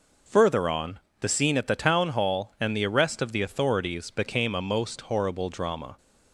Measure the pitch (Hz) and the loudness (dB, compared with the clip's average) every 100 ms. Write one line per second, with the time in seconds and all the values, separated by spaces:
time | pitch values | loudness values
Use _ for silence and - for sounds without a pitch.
0 | _ _ _ 202 220 120 87 80 80 101 | _ _ _ 6 6 4 2 -2 -4 -10
1 | _ _ 104 - 143 139 113 107 156 170 | _ _ -4 2 2 2 0 0 2 2
2 | 180 120 98 95 101 _ 110 107 104 117 | 0 0 0 -2 -4 _ -2 0 0 2
3 | 156 - 123 110 98 - 139 104 90 85 | 0 -2 -4 -2 -2 0 0 0 -2 -6
4 | - - 104 123 117 92 95 107 120 - | -6 -6 -2 -2 0 -2 0 -2 -2 -10
5 | - 110 98 90 92 85 85 82 69 - | -4 -2 -2 -2 -6 -4 -6 -6 -10 -16
6 | _ _ _ | _ _ _